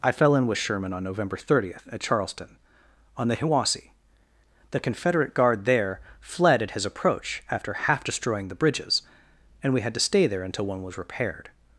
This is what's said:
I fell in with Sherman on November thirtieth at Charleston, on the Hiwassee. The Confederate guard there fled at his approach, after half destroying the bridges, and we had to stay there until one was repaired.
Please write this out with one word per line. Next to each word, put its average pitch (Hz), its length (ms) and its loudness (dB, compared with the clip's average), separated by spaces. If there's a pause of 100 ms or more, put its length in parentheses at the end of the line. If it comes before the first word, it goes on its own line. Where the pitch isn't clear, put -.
I 127 80 4
fell 143 240 4
in 131 120 2
with 110 100 0
Sherman 95 360 -4
on 92 100 -6
November 95 340 -4
thirtieth 107 540 0
at 113 80 -10
Charleston, - 580 -2 (600)
on 120 100 0
the 117 80 2
Hiwassee. - 560 0 (800)
The 135 80 0
Confederate 151 540 0
guard 117 320 2
there 107 340 2 (220)
fled 156 400 2
at 101 100 -4
his 104 140 -4
approach, - 680 -2
after 107 220 -4
half - 320 -2
destroying 104 420 -2
the 92 80 -10
bridges, - 460 2 (600)
and 135 120 2
we 123 80 2
had 113 120 -4
to 120 60 -4
stay 196 260 4
there 95 180 -2
until 92 220 -4
one 95 180 -4
was 92 140 -10
repaired. 90 520 -6 (280)